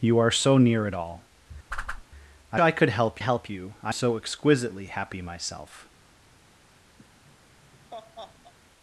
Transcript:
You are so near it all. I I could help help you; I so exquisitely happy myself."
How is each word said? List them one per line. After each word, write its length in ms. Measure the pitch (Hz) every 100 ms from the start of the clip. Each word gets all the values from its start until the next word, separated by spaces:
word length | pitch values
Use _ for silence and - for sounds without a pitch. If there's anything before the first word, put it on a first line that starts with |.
You 140 | 117 117
are 140 | 117
so 260 | - 139 135
near 300 | 120 113 104
it 80 |
all. 260 | 92 85 85 _ _ _ - - - - - - - - - _
I 80 | 113
I 140 | 165
could 160 | 160 160
help 340 | - 113 -
help 320 | 117 120 -
you; 260 | 98 92 113
I 100 | 107
so 260 | - 123 113
exquisitely 680 | - - 147 139 120 95 95
happy 360 | - 98 95
myself." 640 | 87 85 - 80 73 - - _ _ _ _ _ _ _ _ _ _ _ - _ _ _ _ _ _ _ _ 226 220 - 196 _ - _ _ _